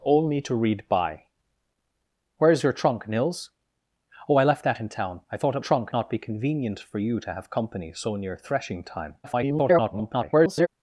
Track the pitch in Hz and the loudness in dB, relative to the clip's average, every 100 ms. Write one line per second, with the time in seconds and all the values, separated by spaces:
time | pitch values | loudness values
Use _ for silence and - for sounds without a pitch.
0 | 139 151 160 143 - 117 113 104 - 95 | 4 4 4 -2 -2 0 2 0 0 0
1 | 82 80 _ _ _ _ _ _ _ _ | 0 -6 _ _ _ _ _ _ _ _
2 | _ _ _ _ 156 156 139 - 151 113 | _ _ _ _ 4 6 2 2 0 0
3 | 107 110 147 180 - _ _ _ _ _ | -2 -2 -2 -4 -14 _ _ _ _ _
4 | _ - - 139 139 143 143 117 107 - | _ -18 2 4 4 2 -2 -2 -6 -6
5 | 95 90 _ 107 143 135 - 143 107 120 | -6 -8 _ -4 -2 -2 0 0 0 -4
6 | 113 113 - 107 135 151 120 98 - 107 | -2 -6 -6 -4 -2 -2 -4 -6 -8 -4
7 | 107 113 - 90 - - 110 98 82 - | -2 -4 -6 -10 -6 -4 -4 -6 -10 -6
8 | 113 101 98 87 - 135 - 90 - - | -4 -4 -6 -10 -4 -6 -4 -10 -8 -10
9 | 78 - - 123 135 147 135 175 110 104 | -10 -12 -4 -2 0 0 4 4 4 -2
10 | 110 127 113 151 165 - 175 _ | -4 -4 2 4 4 4 0 _